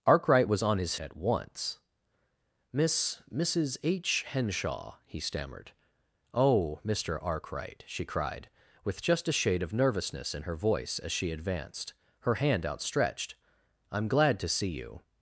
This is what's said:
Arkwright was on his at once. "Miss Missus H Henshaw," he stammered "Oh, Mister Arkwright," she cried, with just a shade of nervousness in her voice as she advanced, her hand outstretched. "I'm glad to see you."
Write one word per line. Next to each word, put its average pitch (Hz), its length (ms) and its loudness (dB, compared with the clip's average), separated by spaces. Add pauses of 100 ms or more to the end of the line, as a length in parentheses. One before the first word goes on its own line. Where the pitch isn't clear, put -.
Arkwright 131 420 8
was 101 140 2
on 107 160 4
his 87 220 -2
at - 160 -10
once. - 640 -2 (920)
"Miss - 580 0
Missus 151 500 0
H 175 420 0
Henshaw," 90 840 -2
he - 160 -8
stammered 67 500 -8 (600)
"Oh, 117 500 4
Mister 87 400 -2
Arkwright," - 640 -6
she - 180 -6
cried, - 440 -4 (340)
with - 180 -4
just 170 280 0
a 156 100 -2
shade 92 240 2
of 85 100 -6
nervousness 107 600 0
in 73 80 -8
her 82 140 -4
voice 85 420 0
as - 140 -6
she 87 180 -2
advanced, 82 640 -6 (280)
her 117 140 2
hand 113 300 2
outstretched. - 680 -2 (540)
"I'm 107 200 -2
glad 135 320 4
to 87 80 -2
see 98 220 -2
you." 60 320 -8 (180)